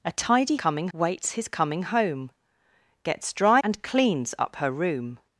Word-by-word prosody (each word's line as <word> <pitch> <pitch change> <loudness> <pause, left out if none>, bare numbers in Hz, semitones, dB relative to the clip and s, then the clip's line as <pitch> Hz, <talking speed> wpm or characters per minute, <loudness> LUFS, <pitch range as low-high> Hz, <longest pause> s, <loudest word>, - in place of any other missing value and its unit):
A - - -3
tidy 260 +6 +3
coming 160 - -1
waits 170 +2 -2
his 230 -1 -5
coming 160 -2 -1
home, 170 - -1 0.7
Gets - - -3
dry 220 +6 +6
and 210 0 -3
cleans 215 - +1
up - - -3
her 140 -2 -1
room. 130 -6 -4
180 Hz, 155 wpm, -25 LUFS, 150-225 Hz, 0.7 s, dry